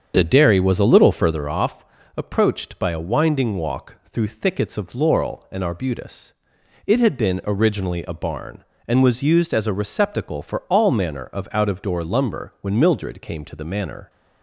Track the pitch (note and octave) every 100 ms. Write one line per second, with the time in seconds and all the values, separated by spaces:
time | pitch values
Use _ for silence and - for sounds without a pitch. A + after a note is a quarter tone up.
0 | _ - E2 C3 C#3+ F#2+ F#2+ F#2 G#2+ F#3+
1 | D3+ - F2 D#2+ D2 E2 B2+ - _ _
2 | _ - - - F#3+ - - - F#2 E2
3 | E2+ B2 D#3+ C#3+ A#2+ G2 D#2 C2 - -
4 | _ - G#2+ - F#3+ F#3 A2 - F#2 A#2+
5 | D#3 G#2+ C2+ G#1+ _ F#2+ F2+ E2+ C3 A2+
6 | - - - _ _ _ _ _ - A#3+
7 | A#3 C#3+ G2+ F#2 - G2 A2 G2+ F#2 F2
8 | - E2 F2 C#2+ A1 A#1+ _ _ - B2+
9 | C3 A#2 C#3+ E3+ E3 A#2 G#2+ F#2+ G#2 -
10 | G3+ - - D2+ - - _ G3 G#3+ A#2
11 | E2+ C#2 - - F#2 G#2+ G#2 F#2+ G2 F2
12 | E2 A2+ C3 C2 - _ G2 G#2 E3+ B2
13 | B1 A#1 - D#2+ D2+ C#2 D#2 G2+ E2+ G1+
14 | - _ _ _